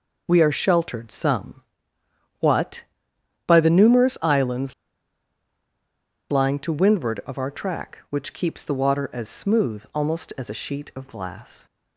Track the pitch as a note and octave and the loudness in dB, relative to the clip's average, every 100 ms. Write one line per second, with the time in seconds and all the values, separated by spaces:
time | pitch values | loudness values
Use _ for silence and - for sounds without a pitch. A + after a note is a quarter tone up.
0 | _ _ - F3 D3+ C#3+ - F3 E3 A2+ | _ _ 2 4 4 2 2 2 0 -10
1 | A2+ - D#3 A#2+ G2+ - _ _ _ _ | -10 -4 0 0 -4 -18 _ _ _ _
2 | _ _ _ _ D#3 A#2+ F3 - _ _ | _ _ _ _ 2 2 -2 -8 _ _
3 | _ _ _ _ - E3 D#3+ E3+ A3 B3 | _ _ _ _ 4 6 6 6 6 6
4 | B3+ - E3 C#3 B2+ B2 C3+ - _ _ | 2 0 0 2 0 -2 -6 -10 _ _
5 | _ _ _ _ _ _ _ _ _ _ | _ _ _ _ _ _ _ _ _ _
6 | _ _ _ C#3 C3+ C#3 - D3+ G3 G#3 | _ _ _ 0 2 0 -4 0 2 2
7 | B2 A2 - C3+ C3+ - F#3+ D#3+ - - | -2 -6 -8 -6 -6 -6 -6 -6 -8 -16
8 | _ C#3+ C#3 - E3+ - - C3+ C3+ C#3 | _ -6 -6 -4 -4 -4 -6 0 0 0
9 | C#3 B2 A2 - G3 A3+ C#3 G#2+ - D3+ | -4 -6 -8 -6 0 2 0 -4 -8 -4
10 | D3+ E3 - - A#2+ A2+ - C#3+ C#3+ - | -2 -4 -8 -10 -8 -8 -8 -8 -8 -14
11 | C3 A2 F#2 F#2+ A2+ - - _ _ | -12 -10 -10 -10 -18 -20 -20 _ _